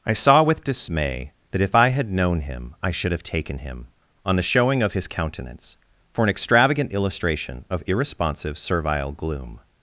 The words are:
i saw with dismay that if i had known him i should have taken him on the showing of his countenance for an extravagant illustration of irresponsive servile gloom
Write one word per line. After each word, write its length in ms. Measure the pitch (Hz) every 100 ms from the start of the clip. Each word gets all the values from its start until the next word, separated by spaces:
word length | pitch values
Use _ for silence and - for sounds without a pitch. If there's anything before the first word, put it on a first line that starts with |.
i 100 | -
saw 280 | 113 - 143
with 220 | 156 160
dismay 680 | - 127 - 82 71 64 65 _ _
that 100 | 92
if 140 | 95
i 140 | 117 123
had 220 | 131 113
known 300 | 92 90 85
him 340 | 71 62 62 -
i 80 | 92
should 220 | 85 87
have 100 | 85
taken 380 | - 82 78 71
him 280 | 65 62 58 _ _ _
on 100 | 98
the 60 | 92
showing 400 | 87 123 123 135
of 120 | 104
his 180 | 98 -
countenance 680 | - 80 - 64 58 - - _ _ _
for 100 | -
an 60 | 110
extravagant 640 | 95 - 117 131 143 139
illustration 720 | 98 98 - 87 78 - 64 -
of 140 | 90
irresponsive 720 | 87 98 139 - 82 73 78 71
servile 540 | - 87 78 73 69
gloom 480 | 73 80 73 60 57 _ _